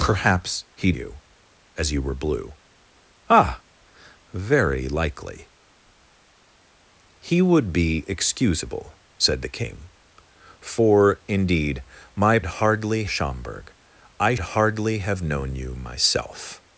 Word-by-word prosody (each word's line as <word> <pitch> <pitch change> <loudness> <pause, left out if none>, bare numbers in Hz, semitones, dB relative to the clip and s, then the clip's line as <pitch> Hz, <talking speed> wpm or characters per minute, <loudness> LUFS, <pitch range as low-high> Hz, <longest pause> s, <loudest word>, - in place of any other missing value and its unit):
"Perhaps 90 0 +1
he 95 - +1
you, - - -12 0.6
as 80 -2 0
you 70 -2 -2
were 70 0 -5
blue." 75 +3 -5 0.7
"Ah! - - +6 0.7
very 90 - +1
likely." 75 0 -5 1.7
"He 170 +1 0
would 165 - +4
be 80 -3 0
excusable," - - -1 0.2
said 65 - +4
the - - -7
king; 80 - -9 0.7
"for, 105 -3 +4
indeed, 85 -9 0 0.3
my 110 +3 +4
hardly 110 +3 0
Schomberg, 70 -9 -6 0.4
I 125 - +3
hardly 110 0 0
have 100 -1 -4
known 70 -4 -4
you 65 -1 -9
myself." 60 0 -1
90 Hz, 100 wpm, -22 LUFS, 70-110 Hz, 1.7 s, Ah